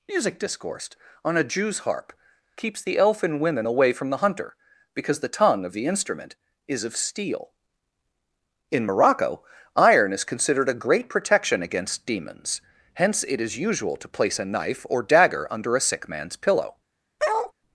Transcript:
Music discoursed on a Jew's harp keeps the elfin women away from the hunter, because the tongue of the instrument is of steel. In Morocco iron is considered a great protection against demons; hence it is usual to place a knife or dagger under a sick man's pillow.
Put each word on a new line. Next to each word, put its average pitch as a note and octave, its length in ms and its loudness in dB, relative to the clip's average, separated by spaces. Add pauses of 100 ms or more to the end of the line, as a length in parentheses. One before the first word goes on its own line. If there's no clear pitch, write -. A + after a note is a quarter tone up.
Music E4 300 -2
discoursed - 560 -8 (280)
on E3+ 140 0
a D#3+ 60 2
Jew's F#3+ 360 -4
harp - 340 -4 (440)
keeps A3 240 -8
the F3+ 160 -4
elfin F#3+ 420 2
women C#3+ 280 0
away B2 260 4
from C3+ 180 -4
the C3+ 80 -2
hunter, - 380 -2 (380)
because C#3+ 260 -2
the B2+ 80 -4
tongue B2 360 2
of F2+ 80 -8
the G#2+ 140 -4
instrument D3 500 -4 (320)
is A#2+ 160 -4
of A2+ 120 -8
steel. - 540 -6 (1200)
In A#2 140 0
Morocco G#2 600 2 (320)
iron D3 360 6
is G2 120 -4
considered C3 440 0
a C3 60 0
great C#3 380 0
protection G3 520 2
against F2+ 440 -6
demons; - 560 -6 (340)
hence G3+ 280 0
it A#2+ 180 -4
is A2 160 -4
usual C3+ 380 -2
to - 140 -18
place - 280 0
a G2+ 80 -4
knife G2 440 -4
or B2 120 0
dagger D#3 480 4
under A#2 280 -2
a C3+ 40 0
sick - 280 -4
man's D#2 260 -10
pillow. E2 400 -2 (1000)